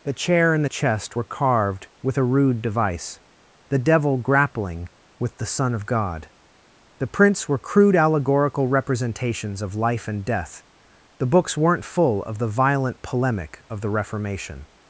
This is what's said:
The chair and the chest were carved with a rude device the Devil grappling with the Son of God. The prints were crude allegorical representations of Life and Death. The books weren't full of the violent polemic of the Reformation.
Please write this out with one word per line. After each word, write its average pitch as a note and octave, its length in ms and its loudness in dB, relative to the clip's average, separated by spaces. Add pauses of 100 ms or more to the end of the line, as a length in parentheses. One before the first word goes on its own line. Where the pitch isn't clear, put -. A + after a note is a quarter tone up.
The C#3 100 -4
chair E3+ 420 2
and D3+ 100 2
the D3 60 0
chest A2+ 500 -2
were A#2+ 80 -2
carved A2 640 0 (140)
with C3 160 -2
a C3+ 60 2
rude B2+ 360 2
device G#2+ 600 -2 (500)
the C#3 80 0
Devil C#3+ 400 2
grappling A2+ 720 0 (300)
with A#2+ 200 -4
the - 80 -6
Son B2+ 280 -2
of G#2 120 -6
God. F#2+ 420 -4 (680)
The C3+ 100 -4
prints G3+ 400 2
were C#3 100 0
crude G3+ 380 4
allegorical C#3+ 720 2
representations A#2 920 -2
of F#2+ 120 -6
Life A2+ 340 -2
and G#2 160 -6
Death. G2+ 400 -6 (540)
The C3 80 -2
books E3 320 2
weren't D#3+ 260 2
full B2+ 400 0
of A2 140 -8
the A#2 100 -2
violent C3 540 0
polemic B2 680 -4
of G#2+ 100 -8
the G#2 100 -4
Reformation. G2+ 760 -6 (240)